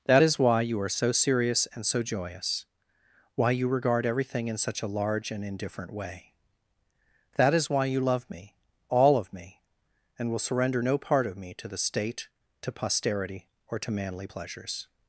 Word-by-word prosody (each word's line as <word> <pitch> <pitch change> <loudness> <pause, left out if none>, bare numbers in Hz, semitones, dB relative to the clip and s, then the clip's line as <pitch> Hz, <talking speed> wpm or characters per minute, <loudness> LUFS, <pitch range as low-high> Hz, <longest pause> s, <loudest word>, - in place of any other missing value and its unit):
That 130 +3 +9
is 160 -1 +5
why 120 -3 +5
you 115 -2 -1
are 100 - -2
so 120 +5 +1
serious 120 -1 +4
and 115 -3 -11
so 120 +1 +3
joyous, 95 -6 -4 0.7
why 115 - +3
you 125 0 +1
regard 125 -2 +1
everything 120 0 -1
in 110 -1 -4
such - - -1
a 110 - -3
large 105 +2 -2
and 105 -2 -6
indifferent 100 0 -9
way; 95 -3 -10 1.0
that 135 - +5
is 165 -3 +3
why 135 -2 +2
you 135 0 0
love 125 -1 0
me, 95 +3 -15 0.3
all 135 +3 +7
of 95 -6 -5
me, 95 0 -15 0.6
and 120 -1 -3
will 115 - -2
surrender 125 +2 0
no 130 +4 +2
part 140 -3 +1
of 95 - -9
me 90 -2 -12
to - - -11
the - - -10
state, 110 +3 -2 0.3
to - - -5
posterity, 95 -1 -2 0.2
or - - -5
to - - -6
manly 95 -2 -5
pleasures. - - -8
115 Hz, 185 wpm, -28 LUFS, 100-130 Hz, 1.0 s, That